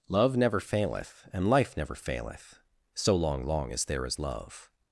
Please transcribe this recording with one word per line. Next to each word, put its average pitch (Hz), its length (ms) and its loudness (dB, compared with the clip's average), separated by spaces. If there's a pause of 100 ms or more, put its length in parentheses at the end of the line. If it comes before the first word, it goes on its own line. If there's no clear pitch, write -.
Love 117 260 4
never 120 240 4
faileth, - 720 -2
and 95 180 0
life 131 280 4
never 76 180 -4
faileth, - 640 -8 (360)
so 104 200 2
long 73 300 0
long 69 280 -2
as - 140 -4
there 65 200 -4
is 64 140 -6
love. 62 500 -8 (220)